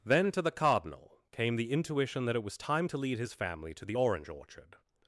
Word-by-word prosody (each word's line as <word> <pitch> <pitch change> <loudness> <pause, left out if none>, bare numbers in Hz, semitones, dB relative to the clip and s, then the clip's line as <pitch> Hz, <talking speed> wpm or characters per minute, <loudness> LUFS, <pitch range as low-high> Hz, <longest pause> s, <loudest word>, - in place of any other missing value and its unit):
Then 170 - +5
to 185 - 0
the 165 -2 +1
Cardinal - - +1
came 115 0 0
the 115 +2 -2
intuition 140 -4 0
that 120 0 +1
it 120 - 0
was 100 -1 -8
time 155 +4 +1
to 155 - -5
lead 130 -4 -2
his 120 -3 -5
family 80 -2 -5
to - - -14
the 105 +4 -4
orange 110 - +1
orchard. - - -16
125 Hz, 225 wpm, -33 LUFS, 115-150 Hz, -, Then